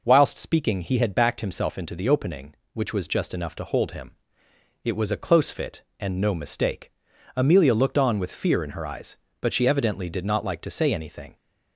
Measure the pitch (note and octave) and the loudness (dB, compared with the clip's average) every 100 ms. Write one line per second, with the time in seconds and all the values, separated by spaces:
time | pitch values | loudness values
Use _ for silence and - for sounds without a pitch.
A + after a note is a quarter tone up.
0 | A#2 C3+ C#3 - - E3 C3 F#2+ E2+ B2 | 6 6 6 2 0 0 2 -2 0 0
1 | A2 G2 A#2+ - G2+ - F2 - E2+ F2 | 2 2 0 0 -4 -2 -2 -2 -8 -4
2 | G#2 C#3+ F#2+ C#2+ C#2 _ _ A2+ G#2+ G#2 | 2 2 0 -8 -12 _ _ -6 -2 -2
3 | E2+ A2 - F2+ E2+ - F#2 B2+ G2+ D#2 | -2 -2 -2 -4 -6 -6 -2 -2 -2 -6
4 | B1+ _ _ _ _ _ _ _ A#2 G2 | -12 _ _ _ _ _ _ _ -4 -2
5 | G#2 G2+ - E3+ - - C#2+ - _ _ | -2 -2 4 4 4 -4 -8 -10 _ _
6 | G2 F#2 G#2 F2 D2+ - G#2+ - - _ | -4 0 0 0 -4 0 -2 -2 -14 _
7 | _ _ - - C3+ F#3 D3+ A2 C3+ C#3+ | _ _ -10 -2 4 6 6 4 2 2
8 | C3 G#2 F#2 - F#3 A2+ D2+ E2+ D2+ D2 | 2 0 -4 -2 0 0 -2 -6 -8 -8
9 | - - _ _ A#2+ - B2 D3 A#2 G2 | -10 -12 _ _ -4 0 2 2 0 -2
10 | F2+ F2+ F#2+ G#2 G2+ E2+ G2 - D3+ F#2 | -4 -4 -2 -2 -2 -6 -4 -2 0 -2
11 | D#2 - C#2+ - _ _ _ | -6 -12 -16 -18 _ _ _